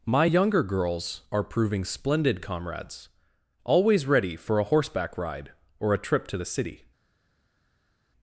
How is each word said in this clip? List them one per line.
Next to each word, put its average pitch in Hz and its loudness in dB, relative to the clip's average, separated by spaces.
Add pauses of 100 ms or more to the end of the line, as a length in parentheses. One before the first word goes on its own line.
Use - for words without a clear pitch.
My 131 2
younger 175 4
girls 90 -2
are 104 0
proving 101 -2
splendid 139 0
comrades, 85 -10 (560)
always 180 4
ready 104 2
for 107 -2
a 104 2
horseback 104 0
ride 73 -6 (280)
or 104 2
a 98 2
trip - -2
to 98 -6
the 87 -4
city. 87 -6 (1400)